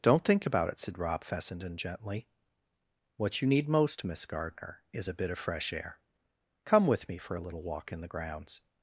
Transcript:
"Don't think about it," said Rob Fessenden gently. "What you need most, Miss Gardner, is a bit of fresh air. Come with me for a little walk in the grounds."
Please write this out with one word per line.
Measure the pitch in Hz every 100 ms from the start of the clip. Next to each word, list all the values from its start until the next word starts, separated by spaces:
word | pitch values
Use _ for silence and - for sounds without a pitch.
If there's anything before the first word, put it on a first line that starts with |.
"Don't | 117 151
think | - 202 143
about | 98 85
it," | -
said | - 90
Rob | 82 80
Fessenden | - 90 - 90 92 85
gently. | 87 - 107 107 - _ _ _ _ _ _ _ _ -
"What | 104 -
you | 131
need | 139 147
most, | 156 151 -
Miss | 90 80
Gardner, | - 78 82 - 80 - _
is | - 90
a |
bit | 90 92
of | 87
fresh | - 82 -
air. | 80 - - _ _ _ _ _ _
Come | - 214 180
with | 113 -
me | 85
for | -
a | 87
little | 87 85
walk | 85 76 -
in | 82
the | 85
grounds." | 85 80 78 78 - _ _